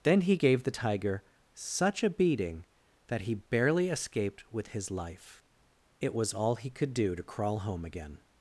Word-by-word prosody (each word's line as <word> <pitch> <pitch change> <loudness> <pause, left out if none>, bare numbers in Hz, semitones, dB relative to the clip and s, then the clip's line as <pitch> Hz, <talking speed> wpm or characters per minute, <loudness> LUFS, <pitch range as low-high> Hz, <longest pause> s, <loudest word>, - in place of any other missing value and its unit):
Then 180 +6 +7
he 190 +1 +5
gave 130 -7 +5
the 135 - 0
tiger 100 -5 -2 0.3
such 200 +3 0
a 220 - +6
beating 110 - +1 0.4
that - - -3
he 115 0 -2
barely 125 - +3
escaped 110 - -3
with 110 -2 -5
his 100 -4 -6
life. 85 -3 -9 0.6
It - - -1
was 110 -2 0
all 110 +2 +1
he 120 +4 -8
could 135 +1 -3
do 105 -7 +1
to 90 - -9
crawl 105 0 -3
home 95 -5 -5
again. 80 -3 -11
110 Hz, 180 wpm, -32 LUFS, 100-145 Hz, 0.6 s, Then